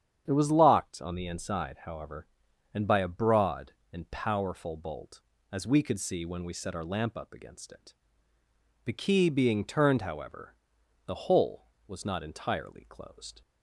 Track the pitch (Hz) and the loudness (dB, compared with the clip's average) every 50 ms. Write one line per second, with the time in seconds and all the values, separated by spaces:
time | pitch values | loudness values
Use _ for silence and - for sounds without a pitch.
0 | _ _ _ _ _ - 139 143 151 143 156 160 165 143 117 90 - _ - - | _ _ _ _ _ 0 2 2 2 4 6 8 8 10 8 6 4 _ -16 -10
1 | 69 85 90 90 90 87 87 85 - - 104 90 80 65 69 - - 95 82 80 | -8 -6 -6 -4 -4 -6 -6 -6 -6 -4 -4 -2 -4 -4 -8 -14 -12 -12 -10 -10
2 | 76 73 76 76 - _ _ _ _ _ _ _ _ _ - 101 107 95 107 98 | -10 -10 -12 -14 -14 _ _ _ _ _ _ _ _ _ -4 -2 2 4 4 4
3 | 92 87 87 - 113 110 113 107 101 87 71 67 73 - _ _ _ _ - 87 | 4 0 -2 0 4 6 6 6 6 4 0 -6 -12 -16 _ _ _ _ -12 -12
4 | 82 _ - - - 113 107 101 98 92 87 - - 85 80 78 78 78 73 62 | -12 _ -10 -6 -4 -2 -2 0 -2 -4 -6 -8 -10 -10 -10 -8 -8 -8 -8 -8
5 | - _ - - _ _ _ _ _ _ - 95 92 107 135 151 143 - 113 95 | -12 _ -20 -20 _ _ _ _ _ _ -8 -8 -2 2 2 2 2 2 -4 -4
6 | - - 95 87 85 85 87 87 87 87 87 - - 95 85 85 80 82 98 107 | -4 -6 -6 -6 -6 -6 -6 -6 -6 -8 -10 -8 -8 -8 -8 -6 -6 -4 -4 -2
7 | 117 110 _ 80 69 _ - - - 60 - - - - - _ _ - _ _ | -2 -4 _ -8 -14 _ -16 -18 -18 -20 -18 -18 -18 -20 -20 _ _ -20 _ _
8 | _ _ _ _ _ _ _ _ _ _ _ _ _ _ _ _ _ - 110 - | _ _ _ _ _ _ _ _ _ _ _ _ _ _ _ _ _ -10 -10 -6
9 | - - 196 190 180 170 139 135 131 123 110 104 98 - - 156 147 143 135 120 | -2 2 4 4 4 4 4 4 4 4 4 2 -2 -2 0 2 4 4 4 2
10 | 95 90 78 73 67 62 - - - - _ _ _ _ _ _ _ _ _ _ | 0 -4 -8 -8 -10 -12 -14 -18 -18 -20 _ _ _ _ _ _ _ _ _ _
11 | _ - 95 - - - 185 160 92 58 50 - _ _ _ _ _ - 95 - | _ -10 -10 -10 0 2 4 4 4 2 -4 -14 _ _ _ _ _ -16 -14 -8
12 | - 104 95 85 73 78 - - - 123 107 82 62 50 50 50 - _ - - | -6 -6 -6 -4 -6 -10 -14 -8 -4 -4 -4 -4 -4 -10 -18 -20 -20 _ -18 -18
13 | - - - - - - - - _ _ _ _ | -18 -18 -18 -18 -18 -18 -18 -20 _ _ _ _